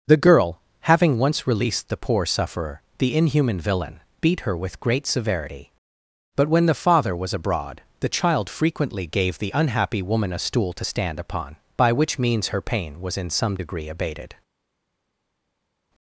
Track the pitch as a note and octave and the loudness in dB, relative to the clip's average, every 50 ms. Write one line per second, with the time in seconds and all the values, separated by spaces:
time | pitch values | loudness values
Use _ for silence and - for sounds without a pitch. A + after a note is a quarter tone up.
0 | _ - D3+ D3 - F3+ F3 B2+ F#2 E2+ E2+ _ _ _ _ _ - - E3 D#3+ | _ 6 4 6 8 8 8 8 6 2 -4 _ _ _ _ _ 2 4 4 6
1 | F3+ D#3+ C3 A2+ B2+ D3 D3+ - - C3+ A#2+ G2+ A2+ A#2 - - - _ G#2 - | 6 2 4 2 2 0 0 -2 -2 0 0 0 0 -2 -2 -6 -6 _ -8 -6
2 | - - A#2+ G#2 F2 - - - F#2 - - F2+ E2 D2+ D2 - _ _ _ - | -2 0 0 0 0 0 0 -2 -2 -4 -4 -6 -6 -6 -8 -12 _ _ _ -2
3 | C3 B2+ A#2 D#3 E3 D3+ A#2 D3+ C#3 A#2+ G2+ F2+ D#2 G#2 G2 F#2 E2+ - - - | -2 0 2 2 0 2 2 2 2 2 0 -2 -2 0 0 0 -2 -6 -10 -18
4 | _ _ _ _ - D#3+ F3+ - - A#2+ F#2 E2+ F#2 F#2 - - - A#2+ A#2+ C#3 | _ _ _ _ 0 0 0 0 -2 -4 -4 -2 -4 -6 -8 -4 -2 0 0 0
5 | - - - C3 G#2+ A2 F#2+ E2 D2 C#2+ D2+ C2+ B1 _ _ _ _ _ _ _ | -2 -2 -4 -2 -2 -2 -2 -2 -4 -8 -12 -14 -16 _ _ _ _ _ _ _
6 | _ _ _ _ _ _ _ - C#3+ D3+ D#3+ E3+ E3+ E3+ D3 - - F3+ F3 D#3 | _ _ _ _ _ _ _ 0 2 4 4 4 4 4 2 2 2 4 4 4
7 | A2+ G#2+ F2+ E2+ F#2 F2+ G#2 F2+ E2 G2 F2 D#2 D2 C#2+ B1+ - - _ _ _ | 4 0 -2 -2 -4 -4 -4 -4 -2 -2 -2 -2 -2 -8 -12 -16 -20 _ _ _
8 | - - - - - F3 D#3+ A#2+ G2 - - - D3+ E3 - - D3+ - - G2+ | -4 -4 -2 0 0 2 2 0 -2 -4 -2 0 0 0 0 0 -4 -2 -2 -6
9 | F2+ D#2+ - G2 F#2 F#2 E2+ - G#2+ G2 - C#3 D#3+ C#3 G#2+ B2 G2 - - G2+ | -6 -2 0 0 0 0 0 -2 -6 -2 0 0 0 2 2 0 -2 0 -2 -4
10 | F#2 F#2 A2 A2 G#2 F#2 F2+ E2+ - - - B2+ G#2 F2+ E2+ - A2+ - - - | -2 0 0 0 0 0 -2 -4 -6 -2 0 0 0 0 -4 -6 -8 -6 -4 -4
11 | G2 E2+ D#2+ D2+ F2 - - F2 D#2+ C#2 D2+ _ _ _ _ - B2+ A#2 A#2+ B2+ | -4 -2 -4 -6 -8 -6 -6 -6 -6 -8 -14 _ _ _ _ 2 2 4 4 2
12 | D#3 - - - B2 A#2+ A#2 A2 G2 - - G2+ - - B2+ G#2 E2+ D#2 D2 E2 | 0 0 0 -2 0 0 2 0 -2 -2 -4 -4 -4 -2 -4 -4 -4 -6 -10 -8
13 | F#2 F2+ - G2 F2+ E2+ - - B2 G#2+ G2 F2+ F2+ - F#2+ E2 D#2 D2+ D#2+ E2+ | -8 -6 -6 -6 -6 -4 -2 -2 -2 -2 -2 -4 -6 -6 -6 -8 -6 -8 -6 -6
14 | F#2 E2 D2+ D2 C2+ - - _ _ _ _ _ _ _ _ _ _ _ _ _ | -6 -6 -6 -8 -12 -16 -16 _ _ _ _ _ _ _ _ _ _ _ _ _
15 | _ _ _ _ _ _ _ _ _ _ _ _ _ _ _ _ _ _ _ _ | _ _ _ _ _ _ _ _ _ _ _ _ _ _ _ _ _ _ _ _
16 | _ | _